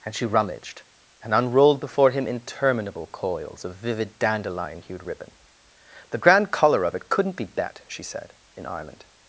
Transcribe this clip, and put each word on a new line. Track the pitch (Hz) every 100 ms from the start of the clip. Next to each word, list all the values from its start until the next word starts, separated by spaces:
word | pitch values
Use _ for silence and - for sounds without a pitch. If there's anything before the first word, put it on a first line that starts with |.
And | 110
she | -
rummaged, | 117 110 104 64 - - _ _ _ _
and | 113
unrolled | 110 123 127 147 139
before | 139 - 135
him | 131 117
interminable | 120 - - 135 120 101 87 80
coils | - 95 85 76 -
of | 92 90
vivid | 117 110 104 -
dandelion | 110 107 101 90 82 82
hued | - 92
ribbon. | 90 80 82 _ _ _ _ _ _ - -
"The | 113
grand | 175 196 208
colour | - 151 123
of | 87 92
it | -
couldn't | - 190 180
be | 101
bet," | - 90 - _
she | -
said, | - - - _ _ -
"in | -
Ireland. | 85 78 - - _